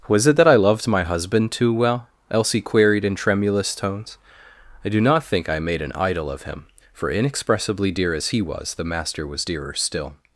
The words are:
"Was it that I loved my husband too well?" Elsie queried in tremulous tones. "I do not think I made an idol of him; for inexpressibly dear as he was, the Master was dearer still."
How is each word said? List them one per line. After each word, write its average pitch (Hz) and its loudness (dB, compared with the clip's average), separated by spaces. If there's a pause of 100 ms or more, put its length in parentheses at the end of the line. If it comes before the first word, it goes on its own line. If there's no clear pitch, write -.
"Was 107 4
it 147 6
that 165 6
I 151 8
loved 107 4
my 98 2
husband 92 0
too 120 2
well?" 120 0 (240)
Elsie 110 0
queried 107 4
in 101 0
tremulous 101 0
tones. 101 -8 (680)
"I - -4
do 107 2
not 147 2
think 87 -2
I 78 -2
made 80 -2
an 73 -6
idol 85 -2
of 69 -10
him; 76 -12 (280)
for - -6
inexpressibly 104 -2
dear 87 -2
as 78 -4
he 117 -2
was, - -8
the 85 -6
Master 82 -6
was 71 -8
dearer 76 -6
still." 73 -6 (180)